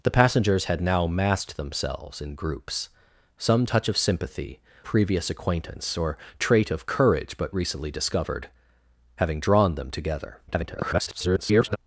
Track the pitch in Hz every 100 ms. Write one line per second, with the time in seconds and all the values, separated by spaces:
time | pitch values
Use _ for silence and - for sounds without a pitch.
0 | - 123 123 127 104 95 - 82 90 92
1 | 85 87 98 98 - - 71 - 67 -
2 | 76 - 73 71 80 69 - - - _
3 | _ _ _ _ - 117 123 113 - 101
4 | - 87 73 - 71 - _ - - 113
5 | 101 90 - 92 - 85 - 78 - -
6 | 80 78 - - - 113 110 80 - -
7 | 131 76 - - 80 95 87 73 76 -
8 | - 90 73 69 - _ _ _ _ _
9 | _ - 82 78 95 101 98 73 65 -
10 | 80 76 - - - 85 82 - - -
11 | - - 90 92 - 104 - -